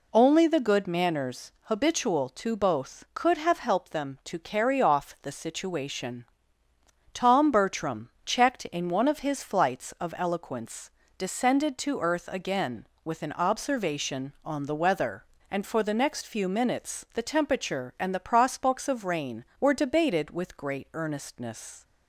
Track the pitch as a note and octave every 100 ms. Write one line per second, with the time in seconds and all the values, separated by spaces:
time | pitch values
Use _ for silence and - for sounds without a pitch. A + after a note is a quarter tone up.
0 | _ A3 C4 D#4 E4 D#4+ A3 G3+ G3 E3+
1 | F3+ D#3 B2+ A#2+ - _ - G#3+ D4 E4
2 | B3 D#3+ C3 - A3+ A3 G3 D3 C3 -
3 | - - E4 E4 D#4+ E4 A#3+ F#3 - D#3+
4 | C#3 C3+ - E3+ - G#3+ A#3+ C4+ F#3+ C#3+
5 | - - C#3 - E3 D#3+ F#3+ E3+ C#3 -
6 | B2+ A#2+ A#2+ _ _ _ _ _ _ _
7 | _ - A#3+ B3+ D4+ A3 F#3+ - D3+ A2
8 | A#2 _ - - B3 - - E3+ F3 F3+
9 | C4 D4 C#4 C#4 - G3 C#3 B2+ - -
10 | F3 - F3 E3+ - B2+ A#2 - - _
11 | _ _ F#3 - B3+ C#4 D4+ B3+ C#4+ C4+
12 | E3 F3 - F#3 F3+ G3 C#3+ A2+ - _
13 | D#3+ D#3+ D#3 - F3 A#3 - C4+ F#3 D3
14 | - C3+ C3+ - - D3+ C#3 D3+ F3 G3
15 | C3 G2 _ _ _ G3 G3 A3+ G#3 G#3+
16 | C#4+ - - A3 F#3 G3+ B3 C3+ - -
17 | - - A#3 D4+ D4 B3+ - C#3+ B2+ -
18 | F#3 F#3 - A#3 B3+ - C4 B3+ - B3
19 | G3 E3+ C3+ A2+ - _ C4+ C#4 C#4 D#4+
20 | D#4+ E3+ D3 E3 F3+ - C#3+ C#3 - D#3+
21 | D#3 C#3+ - - A#2+ A2 - - _ _